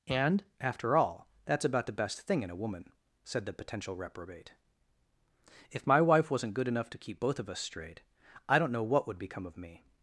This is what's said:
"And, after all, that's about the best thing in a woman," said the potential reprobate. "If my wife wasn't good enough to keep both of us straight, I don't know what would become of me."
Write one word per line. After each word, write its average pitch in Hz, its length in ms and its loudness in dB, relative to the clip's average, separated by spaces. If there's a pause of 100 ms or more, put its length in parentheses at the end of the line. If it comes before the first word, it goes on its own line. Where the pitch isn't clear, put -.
"And, 147 360 4 (160)
after 127 380 2
all, 90 320 2 (160)
that's 151 200 0
about 127 200 2
the - 60 -6
best 104 300 -4
thing 165 220 0
in 90 60 -6
a 87 60 -8
woman," 95 360 -6 (320)
said 113 220 -4
the 98 80 -6
potential 98 420 -8
reprobate. 87 580 -12 (1160)
"If - 160 -10
my 139 160 6
wife 160 300 6
wasn't 117 220 -2
good 127 140 0
enough 117 240 -2
to - 60 -14
keep - 240 -10
both 131 200 0
of 104 100 -8
us 92 100 -8
straight, 82 420 -10 (460)
I 143 120 6
don't 151 120 0
know 117 120 0
what 127 240 2
would 101 120 -8
become 95 260 -8
of 85 120 -12
me." 85 260 -16 (200)